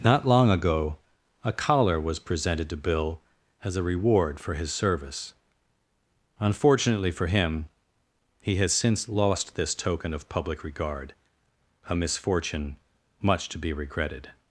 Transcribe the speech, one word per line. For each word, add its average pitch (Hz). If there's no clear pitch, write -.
Not 123
long 123
ago 80
a 113
collar 107
was 82
presented 80
to 82
Bill 80
as 92
a 92
reward 90
for 87
his 78
service; 76
unfortunately 107
for 85
him, 82
he 101
has 92
since -
lost 101
this 85
token 85
of 76
public 82
regard 73
a 87
misfortune 82
much 98
to -
be 80
regretted. 71